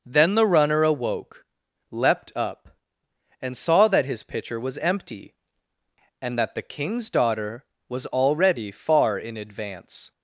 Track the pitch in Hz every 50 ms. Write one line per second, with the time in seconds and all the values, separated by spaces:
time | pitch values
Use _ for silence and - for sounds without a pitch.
0 | _ 123 127 147 156 180 202 220 220 208 175 156 147 147 151 156 156 156 156 131
1 | 120 110 101 92 - _ - - _ _ _ _ _ _ _ _ _ _ 117 113
2 | 123 143 175 - _ - _ 120 117 101 95 _ _ - _ _ _ _ _ _
3 | _ _ _ _ _ _ _ _ - 127 127 - - - 165 185 214 214 190 160
4 | 131 135 127 - - _ - 117 - - 120 113 120 131 127 143 - 170 196 196
5 | - - 113 98 92 - _ _ _ _ _ _ _ _ _ _ _ _ _ _
6 | _ _ _ _ - 123 123 117 113 107 _ 113 - _ - - 143 175 226 240
7 | 220 - - 151 123 117 110 110 104 104 110 127 _ _ _ _ _ _ 123 131
8 | 123 - - 131 131 139 151 151 185 190 165 127 107 101 - - - - 156 151
9 | 131 113 104 98 - 117 113 110 107 107 101 107 107 101 95 87 - - - -
10 | - - _ _